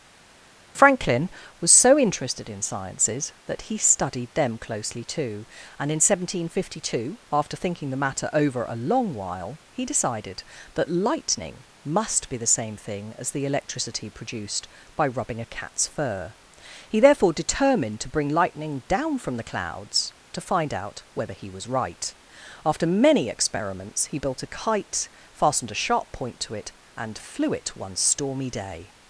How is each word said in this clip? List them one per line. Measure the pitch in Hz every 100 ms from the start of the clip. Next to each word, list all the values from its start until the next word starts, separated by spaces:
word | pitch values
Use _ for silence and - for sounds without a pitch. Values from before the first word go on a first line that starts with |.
| - - - - - - - -
Franklin | 277 262 - 120 180 - - -
was | 170
so | - 247 294
interested | 233 - 127 - -
in | 101
sciences | - 107 95 - - 120 - - -
that | -
he | - 214
studied | - - 151 123 120
them | - 131 110
closely, | - 107 - 120
too; | 117 - 131 104 110 - - -
and | 143
in | 156
seventeen | - 190 180 180 170
fifty | - 175 160 -
two, | 139 117 214 -
after | 147 147 147
thinking | 185 170 143
the | 131
matter | 139 - -
over | 156 147 123 -
a | 117
long | 127 254 226
while, | 113 92 90 90 151 -
he | - 254
decided | 294 151 113 98 92 - - -
that | - 139
lightning | 170 214 320 - - - - - -
must | 143 180 220 - -
be | 120
the | 113
same | - 110 104
thing | - 101 104 -
as | -
the | 147 139
electricity | 139 - - - - 107
produced | - 113 113 104 - - - - -
by | 147
rubbing | 123 107 113
a | 117
cat's | - - - -
fur. | - 139 98 82 - - - - - -
He | 220
therefore | 269 285 185
determined | 160 160 - 277 254 113 107
to | -
bring | 156 143
lightning | 156 175 156 156 139 -
down | 190 320 269
from | - 120
the | -
clouds, | 110 85 82 104 - - - -
to | -
find | - 185 151
out | 95 101 - -
whether | - 113
he | 98 101
was | 95 110
right. | 127 92 82 - - - - - - 156
After | 151 165
many | 196 285 262 117
experiments, | - - - 101 92 95 - -
he | 151
built | 139 127
a | -
kite, | - - 214 - - - - -
fastened | - 156 - 113
a | 104
sharp | - 139 -
point | - 123 -
to | -
it, | 107 - - - -
and | 113 107
flew | - - 294
it | 151 - -
one | 95 92
stormy | - - 139 135 131
day. | 113 98 85 - -